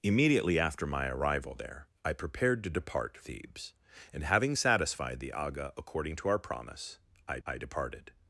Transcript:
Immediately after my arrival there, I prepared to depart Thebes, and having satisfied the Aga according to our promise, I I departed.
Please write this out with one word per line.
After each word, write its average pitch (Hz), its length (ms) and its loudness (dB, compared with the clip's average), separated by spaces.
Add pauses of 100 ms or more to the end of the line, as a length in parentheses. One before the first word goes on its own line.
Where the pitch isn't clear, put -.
Immediately 107 540 6
after 80 300 0
my 69 220 0
arrival 67 440 0
there, - 340 -10 (160)
I 78 100 0
prepared 127 500 0
to 95 80 -4
depart 73 480 -2
Thebes, - 560 -14 (400)
and 73 80 -4
having 107 340 4
satisfied 76 640 2
the 65 140 -8
Aga 71 440 -4
according 80 400 -4
to 98 120 -2
our 101 100 4
promise, - 600 -8 (280)
I 65 180 -6
I 65 140 -6
departed. 65 540 -6 (160)